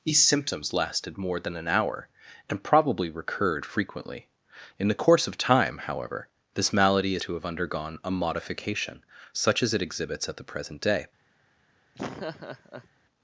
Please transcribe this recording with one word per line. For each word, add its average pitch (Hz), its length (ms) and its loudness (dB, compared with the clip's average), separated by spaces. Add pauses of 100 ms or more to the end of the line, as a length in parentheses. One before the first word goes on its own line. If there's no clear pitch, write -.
These - 200 4
symptoms 139 500 0
lasted 82 440 -2
more 90 220 -2
than 87 160 -6
an 82 120 -6
hour, 87 400 0 (420)
and 101 140 -4
probably 127 460 4
recurred 80 560 -2
frequently. - 600 -6 (520)
In 101 80 2
the 104 80 4
course - 320 4
of 95 100 -8
time, 85 480 4
however, 67 420 -6 (280)
this - 180 0
malady 98 420 6
is 87 80 -4
to 87 120 -6
have 85 120 -6
undergone 82 580 -4
a 92 60 -4
modification, 87 960 -4 (300)
such - 280 2
as 110 120 2
it 95 80 2
exhibits 76 460 -4
at 78 100 -10
the 69 60 -14
present 73 380 -10
day. 101 240 2 (2250)